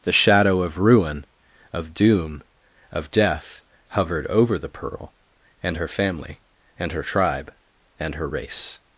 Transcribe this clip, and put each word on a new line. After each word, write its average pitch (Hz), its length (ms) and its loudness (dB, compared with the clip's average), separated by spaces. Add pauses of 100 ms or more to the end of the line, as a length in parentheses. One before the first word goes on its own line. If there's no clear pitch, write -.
The 92 80 -2
shadow 101 520 4
of 85 160 -6
ruin, 90 460 4 (460)
of 82 220 -8
doom, 82 500 2 (480)
of 78 200 -6
death 92 500 0 (280)
hovered 85 380 -2
over 110 300 2
the 71 120 -8
pearl - 440 -12 (480)
and 90 160 -4
her 82 100 -4
family 87 520 -4 (400)
and 85 120 -4
her 80 120 -6
tribe 76 500 -2 (460)
and 78 160 -6
her 78 120 -6
race. - 540 -6 (180)